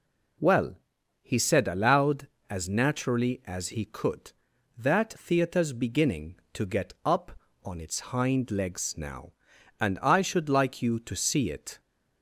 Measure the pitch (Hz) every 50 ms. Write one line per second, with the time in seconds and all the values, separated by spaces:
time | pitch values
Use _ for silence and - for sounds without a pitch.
0 | _ _ _ _ _ _ _ _ 151 170 190 139 85 64 - _ _ _ _ _
1 | _ _ _ _ _ - 131 117 - - 131 135 107 101 92 92 107 120 139 139
2 | 139 147 147 139 - _ _ _ _ _ 104 95 90 92 101 113 127 147 147 -
3 | - 135 123 120 123 123 127 - _ - 92 92 90 - - - 101 _ - -
4 | - 139 - - _ - _ _ _ _ _ _ _ _ _ 120 110 131 170 208
5 | 226 220 - - - - 175 170 170 170 - 180 170 151 127 113 127 117 117 147
6 | 160 139 90 76 78 82 90 - _ _ _ - 113 92 104 98 90 - - _
7 | _ 147 165 185 - - - - _ _ _ _ _ - 90 82 80 78 - -
8 | - - - 123 127 131 135 131 123 123 107 98 95 92 90 - - - - 85
9 | 76 71 67 64 - - _ _ _ _ - - - - _ _ 110 101 95 -
10 | - 139 160 190 185 - - 180 156 147 135 135 135 131 - - 131 120 117 113
11 | - - 104 - - - - 156 120 85 71 - _ - - - _ _ _ _
12 | _ _ _ _